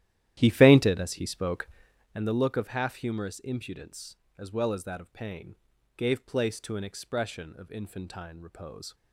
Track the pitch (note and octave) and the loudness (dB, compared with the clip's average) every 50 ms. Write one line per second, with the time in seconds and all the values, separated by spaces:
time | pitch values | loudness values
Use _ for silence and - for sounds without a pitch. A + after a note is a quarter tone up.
0 | _ _ _ _ _ _ _ - B2 A#2 - - C3 C3+ C#3+ C3+ - G#2 F2+ F2+ | _ _ _ _ _ _ _ 4 4 4 8 10 12 12 12 10 8 4 0 0
1 | F2+ - - - F#2+ - - - F#2+ F2+ F2 - - - - - - _ _ _ | -4 -6 -6 -8 -8 -8 -6 -4 -4 -4 -4 -4 -8 -14 -14 -20 -20 _ _ _
2 | _ _ _ A2 G#2+ G#2+ A2 A#2+ C3 C3 - B2+ G#2 - - B2+ B2+ B2+ - - | _ _ _ -6 -2 -2 0 0 0 0 0 -4 -6 -4 -6 -4 -4 -6 -6 -6
3 | - A#2+ A2+ G#2+ G2+ F#2+ - - - C3 B2+ B2 - - F#2+ - - - - - | -6 -6 -4 -4 -6 -6 -8 -10 -8 -8 -8 -8 -8 -10 -14 -14 -14 -16 -18 -18
4 | - - - _ _ _ _ - G2+ F#2+ G2+ A2+ A#2 A#2 G#2 F#2+ F2 F#2+ F2+ F2 | -18 -18 -20 _ _ _ _ -16 -16 -8 -4 -2 0 0 -2 -4 -6 -10 -10 -10
5 | F2 _ _ - A#2 G#2+ F#2 D#2+ - F#2 - _ _ _ _ _ _ _ _ - | -12 _ _ -12 -10 -10 -10 -12 -14 -18 -20 _ _ _ _ _ _ _ _ -4
6 | A#2+ A#2+ C3 B2+ _ - - C3 A#2 A2+ G#2+ - - - A2 G2+ G2+ G2 - - | 0 0 0 -2 _ -6 -2 -2 -2 -2 -4 -8 -10 -8 -6 -6 -6 -8 -12 -14
7 | - _ - A#2+ A2+ A2 - - E2 D#2+ - - F#2+ - - G#2+ G#2 F#2+ - G2 | -12 _ -4 -4 -4 -4 -8 -14 -14 -16 -16 -18 -18 -14 -12 -12 -12 -10 -10 -12
8 | F#2 F2 - F#2+ F2 E2 E2 E2+ E2+ E2 - - F#2+ D2+ G#1 G1+ - - - _ | -12 -10 -12 -14 -14 -14 -16 -18 -20 -20 -18 -16 -16 -14 -14 -16 -16 -18 -20 _
9 | _ _ | _ _